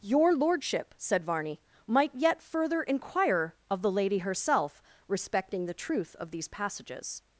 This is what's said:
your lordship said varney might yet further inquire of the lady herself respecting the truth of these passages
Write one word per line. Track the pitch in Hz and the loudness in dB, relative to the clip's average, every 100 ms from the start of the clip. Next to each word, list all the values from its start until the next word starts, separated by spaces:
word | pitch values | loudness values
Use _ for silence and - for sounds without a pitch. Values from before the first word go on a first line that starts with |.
your | 202 277 330 | 2 4 6
lordship | 302 311 339 - 170 - - | 4 2 0 -2 -4 -4 -12
said | - 185 | -2 0
varney | 165 165 151 151 _ _ - | 0 -2 -2 -8 _ _ 2
might | 240 294 | 2 2
yet | 254 320 - | 2 0 0
further | - 320 320 330 | -4 -2 0 0
inquire | - 269 - 359 370 180 160 - _ | 0 -2 -2 0 2 2 0 -6 _
of | 190 | 0
the | 196 | 0
lady | 190 196 196 | 2 0 0
herself | 180 185 - 262 147 - _ - - | -2 -4 2 2 0 -8 _ -20 -6
respecting | 190 - 190 - 190 175 | -4 -2 -4 -2 -4 -4
the | |
truth | 175 - 294 165 - | -6 -2 -2 -2 -10
of | 170 | -10
these | 165 156 | -8 -10
passages | - 202 - - 127 - - _ | -6 -6 -6 -12 -12 -12 -14 _